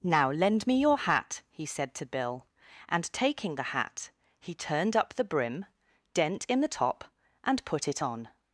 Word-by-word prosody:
'Now, 155 -7 +5
lend 195 +8 +3
me 255 +1 +4
your 290 +1 +6
hat,' - - +1
he 155 - -10
said 140 -2 -4
to - - -6
Bill, 125 0 -5 0.4
and 170 0 0
taking 275 +2 0
the - - -3
hat - - -3 0.3
he 175 - -10
turned 170 +10 0
up 220 - +3
the 255 - +1
brim, 130 - -2 0.5
dent 170 +3 +1
in 250 +2 +4
the 305 - +3
top, - - -1 0.4
and 265 -1 +1
put 155 -3 -2
it 145 +1 -1
on. 115 -5 -4
170 Hz, 185 wpm, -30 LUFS, -, 0.5 s, your